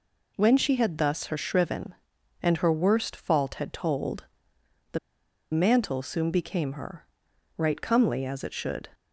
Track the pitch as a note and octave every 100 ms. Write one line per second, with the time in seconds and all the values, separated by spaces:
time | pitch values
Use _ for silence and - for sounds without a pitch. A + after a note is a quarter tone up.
0 | _ _ _ - G#3+ C4+ - B3+ A3 D#3
1 | D3 D#3+ - D3+ - F#3 F3 B2 - -
2 | _ _ _ _ - E3 E3+ D#3 F#3 A3
3 | - - - D#3 C#3 - C#3+ - E3 C#3+
4 | D#3+ F#3+ - _ _ _ _ _ _ D#3+
5 | _ _ _ _ _ D#3 F#3+ B3 G#3+ C3
6 | - E3+ E3 F3 - F3+ C#3+ C#3+ - D#3+
7 | _ _ _ _ _ - D#3+ - - A#3
8 | G#3 B2 C3 C3+ - - - C#3 - _
9 | _